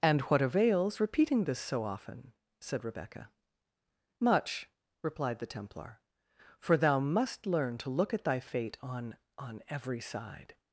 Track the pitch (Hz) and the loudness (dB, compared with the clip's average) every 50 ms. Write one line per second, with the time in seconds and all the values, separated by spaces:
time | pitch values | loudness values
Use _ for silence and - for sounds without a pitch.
0 | - 160 151 143 131 - 151 139 139 127 120 190 220 240 208 175 180 208 - - | 6 6 4 4 4 4 4 4 4 2 4 4 4 6 4 4 2 0 0 0
1 | 214 214 - - 311 - 285 233 185 143 127 - - - - 120 113 104 98 98 | -2 0 4 2 2 4 4 2 2 0 -2 -4 -4 -4 -2 -2 -2 -2 -4 -6
2 | - - - 117 - 117 _ _ _ _ _ _ - - 151 120 - 113 - - | -8 -12 -14 -14 -16 -18 _ _ _ _ _ _ -8 -6 -6 -4 -4 -6 -8 -8
3 | 82 - - - - - _ _ _ _ _ _ _ _ _ _ _ _ _ _ | -12 -10 -12 -16 -16 -16 _ _ _ _ _ _ _ _ _ _ _ _ _ _
4 | _ _ _ _ 240 240 208 151 - - - - - _ _ _ _ _ _ _ | _ _ _ _ 2 4 4 4 2 -2 -8 -8 -10 _ _ _ _ _ _ _
5 | - 156 151 - 143 127 117 110 120 - - 107 101 101 - - - - 110 _ | -6 -6 -4 -2 -2 -2 -2 -4 -6 -8 -8 -10 -10 -10 -10 -12 -12 -12 -16 _
6 | _ _ _ _ _ _ _ _ - - - _ - - 170 143 160 151 139 135 | _ _ _ _ _ _ _ _ -20 -20 -20 _ 2 2 4 6 6 4 4 4
7 | 139 139 160 214 262 240 - - - 196 175 160 139 123 120 113 - 135 131 147 | 2 2 2 2 0 0 -4 -8 -2 0 0 0 0 -2 -4 -6 -6 -2 0 0
8 | 196 202 - 208 _ 160 131 127 - - - 127 117 110 - _ - 131 127 123 | 0 0 0 -2 _ -2 -2 -2 -4 -4 -4 -4 -4 -4 -8 _ -10 -8 -8 -6
9 | 120 117 107 _ _ _ _ - 139 117 110 107 - - 147 143 - 131 123 117 | -8 -8 -12 _ _ _ _ -12 -12 -10 -10 -12 -10 -10 -10 -8 -4 -4 -4 -4
10 | - - - 104 113 110 - - - - - _ _ _ | -6 -8 -8 -8 -8 -8 -12 -14 -16 -20 -20 _ _ _